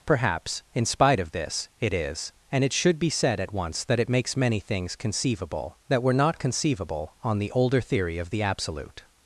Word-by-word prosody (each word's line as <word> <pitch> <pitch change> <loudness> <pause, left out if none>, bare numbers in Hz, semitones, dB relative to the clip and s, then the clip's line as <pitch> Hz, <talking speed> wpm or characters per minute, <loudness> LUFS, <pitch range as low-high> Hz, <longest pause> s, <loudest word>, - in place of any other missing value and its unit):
Perhaps, - - +1
in 120 - +1
spite 135 +2 +5
of 85 -4 -4
this, - - -4
it - - 0
is. - - -3 0.2
And 135 -1 +3
it 135 -3 +1
should 180 -3 +4
be 170 - +2
said 135 -7 +2
at 95 +2 -5
once 85 -5 -3
that 120 -1 +2
it 120 - +1
makes 125 0 +1
many 125 -5 +2
things 95 -3 -4
conceivable 105 - -3
that 130 -3 +2
were 130 -1 +4
not 145 +5 +3
conceivable 120 - -2
on 110 -4 0
the 100 0 -3
older 125 +1 +3
theory 90 -7 -1
of 85 0 -6
the 110 +3 -2
Absolute. 100 -1 -4
120 Hz, 200 wpm, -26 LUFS, 95-135 Hz, 0.2 s, spite